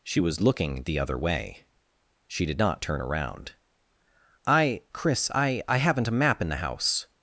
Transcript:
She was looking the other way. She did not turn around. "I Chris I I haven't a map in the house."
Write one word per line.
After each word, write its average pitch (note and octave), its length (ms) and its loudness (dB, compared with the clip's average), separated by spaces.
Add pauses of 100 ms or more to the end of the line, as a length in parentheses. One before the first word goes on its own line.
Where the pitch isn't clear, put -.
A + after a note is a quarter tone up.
She - 160 0
was E2+ 220 2
looking D#2 420 2
the D2+ 160 -2
other C2 180 -2
way. E2 480 -4 (600)
She - 180 -2
did D2+ 160 -2
not G2+ 240 0
turn D2 200 -2
around. C2 520 -4 (960)
"I C#3+ 360 4 (100)
Chris - 420 0
I C3+ 340 0
I B2+ 100 2
haven't C3 300 2
a A2+ 40 0
map B2+ 300 2
in E2 80 -2
the C#2+ 80 -2
house." - 480 -4 (160)